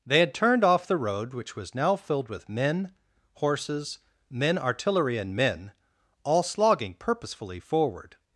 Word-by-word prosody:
They 140 +5 +6
had 170 0 +4
turned 235 +2 +4
off 180 -1 +5
the 190 - +1
road, 110 - -4
which 120 -2 -9
was 105 -3 -11
now 170 +10 +2
filled 150 - -4
with - - -11
men, 150 - -2 0.4
horses, 145 0 -3 0.3
men, 145 +8 +1
artillery, 130 - 0
and 95 -2 -6
men, 100 -6 0 0.5
all 165 +5 +3
slogging 175 - +2
purposefully 110 - -6
forward. 155 - -2
145 Hz, 150 wpm, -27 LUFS, 115-180 Hz, 0.5 s, They